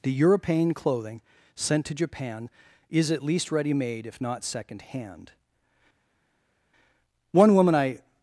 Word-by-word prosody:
The 130 - -1
European 165 +2 +2
clothing 115 -6 -5 0.3
sent 150 0 -1
to 155 - -8
Japan 125 -8 -7 0.4
is 160 0 +1
at 155 -4 -2
least 160 +3 -2
ready 150 -1 -1
made, 120 -5 -4
if 110 - -16
not 125 -2 -6
second 110 -4 -8
hand. 105 - -14 2.0
One 200 +3 +8
woman 180 -3 +6
I 135 -4 0
140 Hz, 130 wpm, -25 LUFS, 120-165 Hz, 2.0 s, One